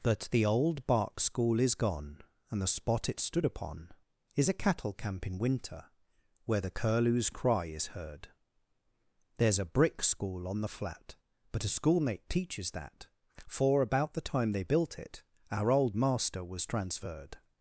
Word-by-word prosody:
That 115 -4 +1
the 115 -3 +4
old 135 +6 +1
bark 115 -5 +1
school 115 -2 +2
is 125 -1 +4
gone, 75 -9 -3 0.3
and 105 - -3
the 95 - -2
spot 115 +5 +1
it - - -4
stood - - 0
upon 80 +2 -5 0.4
Is 140 - +4
a 190 - +3
cattle 175 - -1
camp 95 0 -7
in 90 -2 -6
winter 125 +2 -3 0.6
where 110 -3 +1
the 95 -1 -5
curlew's 115 +3 +2
cry 115 -8 +1
is 80 -1 -4
heard; 75 -2 -12 1.1
There's 110 -4 +4
a 100 - -2
brick 80 - +3
school 90 -2 0
on 100 +3 -3
the 105 - -3
flat, - - -10 0.3
but - - -3
a - - 0
schoolmate 150 - +1
teaches 175 - -3
that, - - -12 0.4
For, 135 +1 +3
about 135 +4 +1
the 165 - -4
time 120 -8 0
they 100 -1 -2
built 155 - +1
it, - - -14 0.3
our 105 +2 0
old 130 -5 +4
master 115 -7 +1
was 90 -1 -4
'transferred. 95 -7 -6
110 Hz, 165 wpm, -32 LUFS, 95-130 Hz, 1.1 s, the